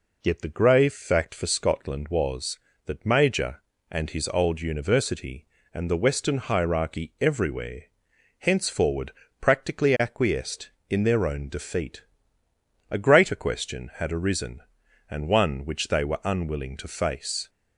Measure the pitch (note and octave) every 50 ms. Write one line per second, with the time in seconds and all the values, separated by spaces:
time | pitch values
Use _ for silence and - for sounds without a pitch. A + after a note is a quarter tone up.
0 | _ _ _ _ - G#2+ - _ - E2 - - G#2+ B2 C3 C3 C#3 C#3+ - -
1 | - - F2+ E2 E2 _ - - - - - - - F#2 D#2+ - _ - C#2 C#2+
2 | D2+ D2 E2 E2 D2 C2+ C2 B1+ - - - _ _ _ _ _ _ - D#2 -
3 | _ G#2+ A#2 C3+ D3 C3+ - - C2+ B1 D2 - _ _ _ _ _ _ - E2
4 | D#2 D#2 - D#2+ D2 - - F2+ F2 F2 E2 D#2+ E2 D#2+ D#2 D2 C#2+ F#2 A2 C3+
5 | - - F2+ - - C2+ C2 C#2 _ _ _ _ _ _ _ D#2+ F2 E2+ F2 E2+
6 | G2 C3 C#3+ - - D3+ C#3+ C3 - - A2+ F#2 F2 E2+ E2+ D#2+ D#2+ D#2 - -
7 | E2 - _ _ B2+ D#3 D3 A#2+ G2 D2+ B1+ B1+ B1 B1 B1 B1+ - _ _ _
8 | _ _ _ _ _ _ _ _ - F3 F#3 F#3+ - - - - F2+ D2 C#2 C2+
9 | C2 C2+ - _ _ _ _ _ - - C3+ - _ - - - D3 C#3 C3 A#2
10 | A#2 - _ - B2+ G#2+ D#2+ C2 B1+ - - - - - _ _ _ _ G2+ G2
11 | G#2 A2+ A#2+ A2+ F#2 D2+ C#2+ C#2+ C#2+ C#2 - - - - - F#2 D#2+ - - -
12 | _ _ _ _ _ _ _ _ _ _ _ _ _ _ _ _ _ _ - G2+
13 | G2+ C3+ C#3+ E3 F#3+ - - - - C#2 A#1+ - - - C#2 B1+ B1 B1 - -
14 | E2 D#2 E2 E2 F2 G2 F#2+ - - A#1+ B1 C#2+ - _ _ _ _ _ _ _
15 | _ _ - D2 D2 D#2 G#2 A2 G#2 D#2+ C#2 C2+ C#2 D#2 D#2 - - - F2 D2+
16 | D2 D2 D2+ - - G2 G2 F#2 E2+ D2+ D#2 D2 C2+ C2 C#2 C#2+ - - - -
17 | F2 D#2+ C2+ - - - - - - _ _ _ _ _ _